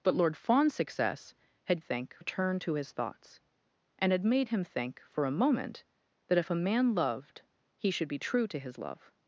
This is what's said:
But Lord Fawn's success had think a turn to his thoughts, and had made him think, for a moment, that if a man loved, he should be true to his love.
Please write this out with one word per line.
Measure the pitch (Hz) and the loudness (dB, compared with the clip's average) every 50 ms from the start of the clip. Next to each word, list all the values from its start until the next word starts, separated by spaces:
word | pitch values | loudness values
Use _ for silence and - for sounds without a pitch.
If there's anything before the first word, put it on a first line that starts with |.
| _ | _
But | 190 147 | 2 4
Lord | 180 175 160 156 | 4 2 2 2
Fawn's | - - - 233 269 302 302 - | -2 2 4 4 4 4 2 2
success | - 156 - - - 120 101 - - - - _ _ _ _ _ _ _ | 0 -4 -4 -2 -2 -2 -2 -2 -6 -12 -20 _ _ _ _ _ _ _
had | - 180 | -2 -2
think | 165 _ _ - 120 127 - - | -2 _ _ -6 -6 -6 -10 -14
a | - | -12
turn | - - - - 185 185 185 185 | -12 -8 -4 -2 -2 0 -2 -2
to | - 180 151 | -2 -2 -2
his | 147 139 - | -2 -4 -6
thoughts, | - - 120 104 - _ _ - - - _ _ _ _ _ _ _ _ _ _ _ | -6 -6 -6 -6 -6 _ _ -20 -20 -20 _ _ _ _ _ _ _ _ _ _ _
and | _ 190 185 | _ 2 2
had | 185 185 185 | 2 2 2
made | 220 247 269 269 - | 2 2 2 0 0
him | 233 196 175 | 0 -2 -2
think, | - _ - 123 123 - - - | -4 _ -6 -6 -6 -8 -12 -20
for | _ _ - 143 | _ _ -2 0
a | 135 | 0
moment, | 139 165 226 302 269 139 95 - - - _ _ _ _ _ _ _ _ _ | 2 2 2 2 2 0 -2 -6 -10 -14 _ _ _ _ _ _ _ _ _
that | _ 180 | _ 2
if | 175 165 - | 2 2 0
a | 175 170 170 | -2 0 0
man | 190 214 240 262 247 214 | 0 0 2 2 2 2
loved, | 185 151 131 117 123 143 _ _ - _ _ _ _ _ _ _ | 2 0 0 -2 -4 -8 _ _ -20 _ _ _ _ _ _ _
he | _ - 196 | _ -2 -2
should | 180 - 165 | 0 0 -4
be | 143 143 | -4 -4
true | 139 - - - 247 233 | -6 -4 -2 0 0 0
to | 202 - 139 | 0 -4 -8
his | 131 131 120 | -8 -8 -10
love. | - - 71 69 - - - _ _ _ | -10 -10 -10 -10 -12 -16 -20 _ _ _